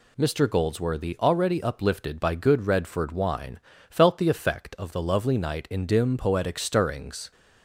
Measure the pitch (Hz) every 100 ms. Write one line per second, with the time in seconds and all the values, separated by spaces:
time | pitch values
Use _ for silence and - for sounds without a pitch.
0 | _ - 151 - 135 90 80 78 85 80
1 | 85 85 127 170 180 175 117 - 98 92
2 | 71 76 85 85 131 143 98 95 85 87
3 | 78 82 95 67 65 58 _ - _ -
4 | 170 175 170 151 - 92 - - 92 90
5 | 85 98 120 127 80 78 - 95 90 107
6 | 123 127 104 95 90 - - 113 85 71
7 | - - - _ _ _